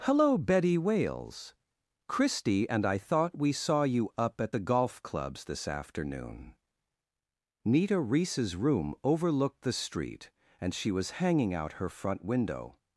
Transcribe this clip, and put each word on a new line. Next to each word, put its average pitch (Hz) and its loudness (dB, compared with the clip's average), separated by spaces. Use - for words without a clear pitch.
"Hello, 285 6
Betty 175 4
Wales! 87 -2
Christy 113 2
and 110 0
I 98 0
thought 165 0
we 147 2
saw 147 0
you 120 2
up 117 -2
at 110 -2
the 117 -2
golf 123 0
clubs 69 -6
this - -8
afternoon." 65 -8
Nita 185 4
Reese's 123 0
room 92 0
overlooked 147 0
the 123 0
street - -6
and 90 -2
she 107 -2
was 92 -2
hanging 156 2
out 78 -4
her 92 -6
front - -6
window. 87 -4